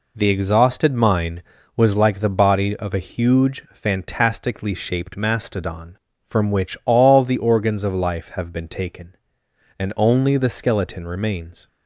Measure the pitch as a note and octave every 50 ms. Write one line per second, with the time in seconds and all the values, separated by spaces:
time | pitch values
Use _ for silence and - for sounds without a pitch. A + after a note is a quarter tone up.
0 | _ _ _ G#2+ G#2 G2+ G2 F#2+ G2 F#2+ G#2 A2 B2 B2+ - - - D3+ C3 A#2+
1 | A#2 G#2+ F#2+ F2 E2+ E2+ E2+ F2 - _ _ _ _ _ _ - A#2 G#2+ G2 G#2
2 | G#2+ G#2+ G2 G2 G#2 G#2 F#2+ F#2+ G2+ G2 G2 G2 G2+ G2+ G2+ - G#2+ G2+ F#2+ G2
3 | F#2 - - - A#2 B2 B2+ C3 C3 C3+ C3+ - - _ _ _ _ G#2+ G2 F#2+
4 | F2+ - - - A#2 A#2 A2 - - C3 A2+ - - G#2 F#2+ - - - F#2+ F2
5 | E2+ - - G2+ G#2 A2 A2+ A#2 - - - G2 D#2+ F2 E2+ E2+ E2 E2+ F#2+ _
6 | _ _ _ _ _ _ - A2 G#2 G#2 G2+ G2 F#2+ - - - _ - A#2 A#2+
7 | C3 C3+ C3+ C3+ B2+ B2 C3 - - A#2 A#2 A2 G#2 A2 G#2+ G2+ G2+ G2+ F#2+ F#2
8 | F2+ F2 F2 E2+ - - - - F2 F2 F2 F2 E2+ E2 - - F#2 F2 - -
9 | E2+ F2 _ _ _ _ _ _ _ _ _ _ _ _ _ - G2 G2 - -
10 | G#2+ A#2 C3 C3 C3 C3+ C#3 C3+ C3 A#2+ - - - B2 A2+ G#2 F#2 - - F#2
11 | E2+ E2+ F2 F#2+ G#2+ A2 G2+ F2 E2 E2+ F2 - - _ _ _ _